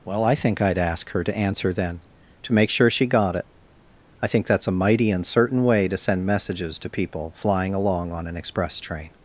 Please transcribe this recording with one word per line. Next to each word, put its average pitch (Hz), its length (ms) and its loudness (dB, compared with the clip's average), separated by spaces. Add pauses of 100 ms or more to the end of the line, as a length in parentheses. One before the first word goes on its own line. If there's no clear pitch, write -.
"Well, 101 200 -2
I 113 100 4
think 117 280 0
I'd 95 180 2
ask 85 320 -2
her 90 120 -2
to 98 120 -2
answer 98 360 0
then, 87 300 -4 (420)
to - 100 -2
make 107 160 4
sure 120 200 4
she 127 160 2
got 107 300 2
it. 87 120 -4 (720)
I 117 60 -4
think 113 220 0
that's 101 200 2
a 104 40 0
mighty 107 380 4
uncertain 120 540 2
way 107 240 4
to 92 100 -2
send 92 280 0
messages 95 540 -2
to - 100 -8
people 82 420 -6
flying 95 420 -2
along 92 380 -2
on 85 160 -8
an 85 100 -8
express - 420 -6
train. 80 320 -12 (140)